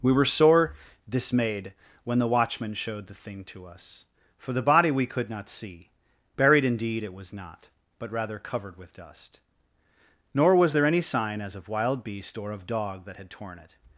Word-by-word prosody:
We 130 +1 +3
were 140 +2 +4
sore 160 +3 +5 0.3
dismayed 115 -5 -2 0.3
when 120 0 -1
the 120 - +2
watchman 115 -2 0
showed 105 -1 -7
the 100 - -17
thing 100 -1 -14
to 95 -1 -16
us; 90 0 -14 0.3
for 130 - -8
the 130 - -1
body 160 +4 +6
we 135 -2 0
could 125 -1 -6
not 105 -2 -10
see. 90 -5 -11 0.5
Buried 140 +1 +6
indeed 115 -2 -2
it 105 -3 -9
was 95 -1 -14
not, 90 -5 -15 0.3
but - - -10
rather 110 -2 -5
covered 100 -5 -9
with 90 -2 -20
dust. - - -18 0.9
Nor 165 +7 +5
was 175 -3 +5
there 145 -1 +3
any 170 +4 +3
sign 110 -10 -2
as 100 -1 -9
of 95 -3 -15
wild 120 +4 -2
beast 100 0 -10
or 105 -1 -8
of 100 -4 -12
dog 100 -5 -5
that 95 -2 -15
had 95 -1 -17
torn 90 -3 -14
it. 80 -1 -25
110 Hz, 195 wpm, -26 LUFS, 100-130 Hz, 0.9 s, body